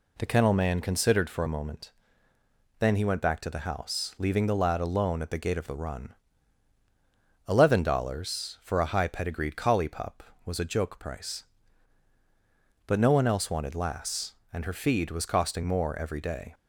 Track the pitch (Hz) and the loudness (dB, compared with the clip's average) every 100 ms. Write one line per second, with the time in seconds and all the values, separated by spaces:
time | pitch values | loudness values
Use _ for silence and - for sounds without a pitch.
0 | _ - 107 117 113 98 92 87 92 90 | _ -8 2 4 6 4 4 2 0 0
1 | - 104 82 - 82 76 73 73 - _ | 4 4 2 -2 -4 -4 -6 -10 -16 _
2 | _ _ _ _ _ _ _ _ 110 104 | _ _ _ _ _ _ _ _ 2 2
3 | 104 92 82 78 - 82 92 73 - - | 0 2 0 0 -6 -6 -6 -8 -6 -6
4 | - - 95 98 107 104 87 85 85 95 | -6 -2 0 2 2 2 2 2 0 2
5 | 98 85 78 82 90 85 78 69 80 65 | 2 0 -2 -4 -2 -2 -4 -8 -6 -8
6 | 64 - _ _ _ _ _ _ _ _ | -12 -16 _ _ _ _ _ _ _ _
7 | _ _ _ _ - 101 156 113 80 65 | _ _ _ _ 0 6 8 6 4 0
8 | 64 69 92 - - - - 92 82 101 | -2 -6 -8 -8 -10 -14 -2 0 2 2
9 | 87 - 87 80 76 - 120 110 78 - | 0 -2 -6 -2 -4 0 2 2 0 -6
10 | - _ - _ - 87 85 113 92 - | -10 _ -20 _ -8 -6 -2 0 -2 -6
11 | 78 62 - - _ _ _ _ _ _ | -12 -10 -10 -12 _ _ _ _ _ _
12 | _ _ _ _ _ _ _ _ - 104 | _ _ _ _ _ _ _ _ -2 4
13 | 120 143 127 101 - 80 71 85 85 71 | 6 6 4 0 0 -4 -4 -4 -4 -6
14 | - - - _ _ 85 82 90 143 113 | -8 -8 -8 _ _ -8 -8 -4 0 0
15 | 82 82 - 92 85 - 87 92 80 - | -2 -4 0 0 0 -2 -2 0 0 -4
16 | 78 76 85 71 - - | -6 -4 -6 -6 -10 -16